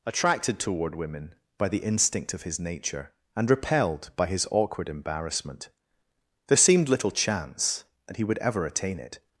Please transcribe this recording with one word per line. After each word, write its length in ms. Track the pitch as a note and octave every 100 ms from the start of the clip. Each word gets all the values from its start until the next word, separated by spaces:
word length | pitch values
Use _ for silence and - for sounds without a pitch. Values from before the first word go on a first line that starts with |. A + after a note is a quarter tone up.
Attracted 540 | - - F3 D3 - G#2
toward 360 | - F2 E2
women 400 | D#2+ D#2+ D#2 D2+ - _ _
by 120 | G2
the 100 | G2+
instinct 540 | G#2+ G#2+ - - D2+
of 100 | -
his 160 | F2 D#2+
nature, 540 | E2+ E2 - D2 C#2+ _ _
and 140 | G#2+ A2+
repelled 600 | C3 - D#3 G2 D2+ -
by 100 | -
his 220 | F2 F#2+ -
awkward 380 | G#2 G#2 - D#2+
embarrassment, 800 | D2+ C#2+ D#2 D#2+ - C#2+ C#2 - _ _ _ _ _ _ _ -
there 100 | C#3
seemed 320 | - F3+ D3
little 220 | C3 G2+
chance 720 | - - G2+ C#2 - - - - _ -
that 100 | G#2
he 60 |
would 160 | G#2+ A2
ever 260 | B2 G#2+
attain 340 | D#2 - F#2+ F2+
it. 200 | B1 - _ _